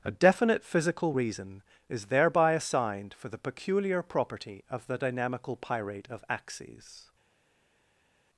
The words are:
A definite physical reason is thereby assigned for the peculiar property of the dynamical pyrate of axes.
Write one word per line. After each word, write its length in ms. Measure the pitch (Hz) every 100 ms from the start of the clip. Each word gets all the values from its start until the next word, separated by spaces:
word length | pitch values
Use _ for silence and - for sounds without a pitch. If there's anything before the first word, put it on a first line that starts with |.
A 60 | -
definite 560 | 104 180 185 226 220
physical 480 | - 175 160 - 170
reason 500 | 131 117 98 98 98 _ _ _
is 160 | 123 101
thereby 480 | 131 165 165 160
assigned 600 | 160 - 139 113 98 101 -
for 100 | 123
the 100 | 107
peculiar 640 | 139 - - 196 196 180
property 640 | 165 147 123 107 113 98 _
of 180 | 123 -
the 100 | 123
dynamical 600 | 135 123 123 123 - 120
pyrate 500 | - 120 101 101 -
of 140 | 117 -
axes. 800 | 113 - - - - - - - _ _ _ _ _ _ _ _ _ _ _ _